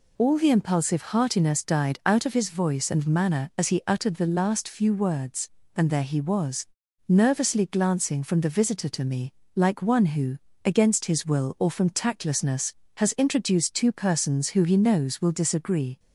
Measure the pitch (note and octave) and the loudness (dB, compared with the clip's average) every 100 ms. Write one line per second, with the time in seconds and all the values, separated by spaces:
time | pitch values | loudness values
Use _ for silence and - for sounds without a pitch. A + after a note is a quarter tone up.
0 | _ - B3 D4+ D#4 A#3 - F3+ - E3 | _ 0 2 4 4 4 2 0 0 -4
1 | - A3 B3 G3+ D#3 D3+ - D#3 C#3 C#3 | -2 0 0 2 2 0 0 0 0 -2
2 | - A3 C4+ B3 F#3+ E3 E3+ C#3 - D#3+ | 2 2 2 -2 -2 -2 -2 -2 -2 -2
3 | D3 D#3+ F#3+ D3 C3+ - F3 F3+ - G3 | 2 0 2 -2 -4 -4 -2 -2 0 -2
4 | A3+ E3 E3+ F3 F#3+ A3 - - G#3+ G3 | -2 -2 -2 0 -2 -2 -6 -2 -2 0
5 | G3 D3 C3 - - - - - D#3+ D3 | -2 -2 -6 -8 -12 -14 -10 -2 0 0
6 | C3+ D3+ C#3+ G3+ C#3+ C3 - _ _ _ | -2 -4 -2 -2 -2 -6 -12 _ _ _
7 | - F#3 A#3 C#4 C4+ G#3+ F#3+ F#3+ F#3 F3+ | 2 4 4 2 -2 -2 -2 0 0 0
8 | - C#3+ C#3 E3+ D#3+ E3 G#3+ G#3+ D#3 - | -2 -4 0 0 0 0 0 -2 -6 -4
9 | C3 B2+ B2+ - - - F#3 F#3+ F#3+ B3 | -4 -4 -8 -14 -8 0 0 0 0 2
10 | F3+ D3+ C3 C#3 - - G3 F#3 A3 G#3+ | 2 0 -4 -6 -14 -6 -2 2 2 2
11 | - D#3+ D#3 C#3+ C3+ - F3+ - F3+ - | -2 -2 0 -2 -2 -2 -2 2 -2 0
12 | A#3+ A3 D#3+ C#3 C#3+ C3+ - - - - | -4 -4 -4 -2 -2 -2 -6 -10 -20 -2
13 | G#3 - C#4 C4+ - F3+ - - A#3+ - | -2 2 0 0 0 0 0 0 -2 0
14 | G3 D#3+ - C#3 C#3+ G3+ E3 F#3+ A3 F#3+ | -2 0 0 -2 0 0 4 4 4 2
15 | C3+ - F3 E3 E3 E3 F3 F3 C3 C3 | 0 0 -2 0 -2 -2 -2 -2 -2 -8
16 | _ | _